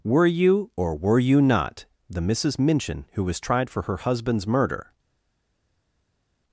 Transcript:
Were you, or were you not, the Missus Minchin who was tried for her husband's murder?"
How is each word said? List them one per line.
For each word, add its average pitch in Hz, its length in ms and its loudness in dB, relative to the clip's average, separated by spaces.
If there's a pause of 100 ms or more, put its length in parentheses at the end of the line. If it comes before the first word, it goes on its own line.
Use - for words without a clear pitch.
Were 139 220 2
you, 180 500 2
or 82 220 -2
were 101 220 2
you 131 240 4
not, 107 420 0 (240)
the 87 120 -4
Missus 113 360 -2
Minchin 139 560 -2
who 101 100 -2
was 90 160 -4
tried 127 300 -2
for 101 140 -6
her 95 140 -4
husband's 117 500 -2
murder?" 120 460 -2 (1600)